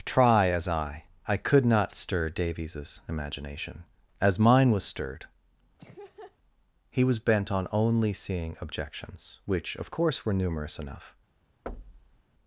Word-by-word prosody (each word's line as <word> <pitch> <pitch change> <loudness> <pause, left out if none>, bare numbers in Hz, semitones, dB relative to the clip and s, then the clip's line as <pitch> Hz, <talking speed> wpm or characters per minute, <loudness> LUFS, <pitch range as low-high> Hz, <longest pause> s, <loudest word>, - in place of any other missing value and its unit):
Try 115 -7 +5
as 85 -1 0
I 80 -2 -4 0.2
I 105 - +1
could 140 +2 +4
not 110 -4 +2
stir 85 -5 0
Davies's 80 -3 -5
imagination 75 +1 -8 0.4
as 100 -1 +4
mine 125 +3 +7
was 100 -4 +1
stirred. - - -2 1.6
He 125 - +1
was 130 -2 +3
bent 110 -2 +1
on 95 -2 -2
only 110 0 +2
seeing 85 -4 -1
objections, - - -8
which, - - -3
of - - -10
course, 165 -4 0
were 110 - -1
numerous 85 -5 -3
enough. 75 -3 -13
95 Hz, 125 wpm, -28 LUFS, 80-110 Hz, 1.6 s, mine